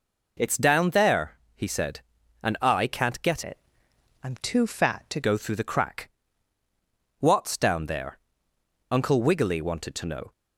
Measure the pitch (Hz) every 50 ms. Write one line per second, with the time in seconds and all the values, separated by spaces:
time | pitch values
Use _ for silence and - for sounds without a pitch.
0 | _ _ _ _ _ _ _ - 117 117 - - 123 143 147 160 175 180 156 202
1 | 214 190 120 85 76 - - _ _ _ _ _ - 98 - - 85 73 - -
2 | _ _ _ _ _ _ _ _ - 110 107 - - 131 113 95 107 127 - -
3 | 127 123 127 - - 170 156 - - - - _ _ _ _ _ _ _ _ _
4 | _ _ _ _ - 131 127 - - - - 247 240 214 - - 175 127 110 -
5 | - _ - 151 - 107 104 107 - - 110 101 110 - - 143 98 67 - -
6 | - _ _ _ _ _ _ _ _ _ _ _ _ _ _ _ _ _ _ _
7 | _ _ _ _ - 156 190 - - - - - 127 107 87 80 80 76 80 71
8 | 65 69 - _ _ _ _ _ _ _ _ _ _ _ _ _ _ _ 123 127
9 | 127 - 143 123 113 147 196 156 123 92 87 80 78 85 85 82 - - - -
10 | - 82 76 65 - - _ _ _ _ _